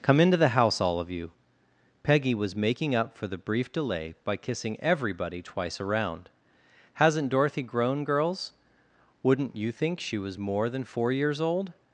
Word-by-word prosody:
Come 135 +2 +6
into 180 +2 +7
the 160 -3 +6
house, 115 -5 +4
all 90 -2 +2
of 85 +1 -6
you." 85 -1 -7 0.7
Peggy 145 -4 +4
was 105 -4 -3
making 120 +7 0
up 115 0 0
for 105 - -6
the 95 -1 -7
brief 115 +8 -2
delay 85 - -4
by 105 - -1
kissing 115 0 -5
everybody 100 - -1
twice - - -6
around." 100 -3 -2 0.6
Hasn't 155 -2 +4
Dorothy 140 +2 +2
grown, 125 +4 0
girls? 150 +6 0 0.7
Wouldn't 135 0 +2
you 110 +2 -3
think 160 +8 -2
she 110 - -4
was 100 -1 -7
more 100 +3 -1
than 130 +1 -5
four 120 +2 -1
years 145 +3 0
old? 175 +2 -1
120 Hz, 170 wpm, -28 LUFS, 105-145 Hz, 0.7 s, into